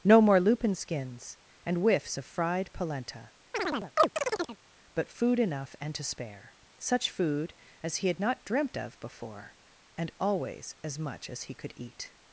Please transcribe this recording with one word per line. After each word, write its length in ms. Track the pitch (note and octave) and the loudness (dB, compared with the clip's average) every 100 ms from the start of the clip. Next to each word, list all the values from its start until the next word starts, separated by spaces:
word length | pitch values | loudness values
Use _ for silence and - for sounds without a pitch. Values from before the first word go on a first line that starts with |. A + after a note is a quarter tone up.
No 160 | F#3+ A3+ | 10 10
more 200 | G#3+ F#3+ | 10 8
lupin 340 | F#3 A#3+ A3 | 6 4 2
skins 640 | F#3 - D3+ C3 B2 - - _ - | -2 -4 -6 -6 -12 -16 -18 _ -10
and 140 | - F3 | -2 2
whiffs 400 | G#3 F3+ - - | 4 2 0 -8
of 80 | |
fried 480 | - - E3 F3+ F#3 | -6 -4 -2 -2 -4
polenta, 580 | - E3+ C#3 B2 A#2+ A2+ _ - G#4+ F4+ A#3 F3+ - - - C5 - - A3 _ - - | -6 -4 -4 -8 -14 -20 _ -10 -6 -4 -4 -4 2 2 0 -4 -4 -6 -8 _ -20 -6
but 160 | - - | -4 -4
food 300 | - A#3+ A#3+ | 2 2 4
enough 340 | G#3+ C#3 C#3 - | 2 0 -8 -10
and 160 | D3 D3+ | -8 -6
to 80 | |
spare; 520 | C#3+ - A#2 G2+ - - - _ | -8 -8 -10 -12 -20 -20 -20 _
such 320 | - B3 - | -2 0 0
food 440 | - E3 D3 D#3+ - - - | 0 0 0 -4 -10 -20 -10
as 160 | E3 - | -8 -2
he 100 | F#3+ | -2
had 120 | F3 | 0
not 240 | G#3 - | -2 -2
dreamt 320 | - A#3 C#4+ - | -2 -2 0 -4
of 240 | A2+ - | -8 -10
before, 560 | - - A#2 G2+ G#2 - _ _ _ - | -14 -10 -12 -10 -16 -20 _ _ _ -8
and 140 | D#3+ - | -8 -2
always 560 | G3 F#3+ B2 - - - | -2 0 -2 -8 -14 -10
as 160 | D#3 C#3 | -10 -6
much 300 | D3+ G2 - | -8 -8 -10
as 140 | B2+ | -12
he 100 | - | -10
could 180 | C3+ C#3+ - | -10 -12 -10
eat. 360 | A#2+ - - - _ | -14 -12 -16 -16 _